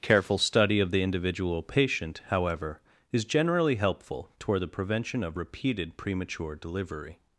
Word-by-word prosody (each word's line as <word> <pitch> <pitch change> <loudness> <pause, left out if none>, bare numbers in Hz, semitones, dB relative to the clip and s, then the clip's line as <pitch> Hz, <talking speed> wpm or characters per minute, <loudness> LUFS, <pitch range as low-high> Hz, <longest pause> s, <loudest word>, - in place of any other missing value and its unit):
Careful 100 -3 +5
study 105 -2 +5
of 95 -3 +2
the 95 0 +3
individual 90 -2 -1
patient, 85 - +1
however, 85 -5 -2 0.3
is 120 -2 +2
generally 155 +4 +3
helpful 100 -4 -3
toward 100 -3 0
the 90 - -3
prevention 110 +7 -3
of 80 -2 -6
repeated 85 - -4
premature 90 -5 -5
delivery. 85 -2 -8
95 Hz, 140 wpm, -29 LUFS, 85-110 Hz, 0.3 s, Careful